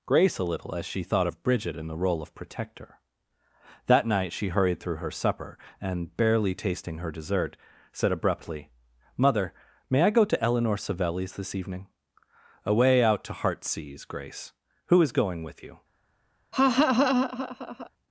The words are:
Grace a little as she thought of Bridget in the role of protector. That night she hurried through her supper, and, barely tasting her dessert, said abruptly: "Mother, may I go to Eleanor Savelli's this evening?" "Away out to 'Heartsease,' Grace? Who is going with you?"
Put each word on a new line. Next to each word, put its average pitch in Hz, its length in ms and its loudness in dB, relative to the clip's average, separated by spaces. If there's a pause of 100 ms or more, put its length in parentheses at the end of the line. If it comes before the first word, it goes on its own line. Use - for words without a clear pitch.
Grace 170 340 2
a 98 40 0
little 85 320 -4
as 85 100 -4
she - 180 -6
thought 92 240 0
of 85 180 -4
Bridget 104 340 -2
in 80 100 -8
the 80 100 -6
role 87 240 0
of - 140 -12
protector. - 640 -12 (880)
That 123 200 6
night 95 260 0
she 101 160 -4
hurried 90 300 2
through 85 180 -4
her 82 140 -6
supper, - 460 -2 (240)
and, 87 340 -4
barely 110 400 2
tasting 87 440 -4
her 87 120 -6
dessert, 82 460 -4 (340)
said 101 200 0
abruptly: 85 580 -2 (480)
"Mother, 110 360 2 (360)
may 135 140 4
I 202 80 4
go 214 140 4
to - 160 0
Eleanor 117 360 2
Savelli's 90 560 -4
this - 200 -8
evening?" 95 360 -6 (760)
"Away 123 380 4
out 110 220 2
to - 80 -10
'Heartsease,' 76 720 -4
Grace? - 480 -12 (320)
Who 180 160 6
is 156 100 2
going 92 320 -2
with 78 200 -12
you?" 71 160 -16 (2250)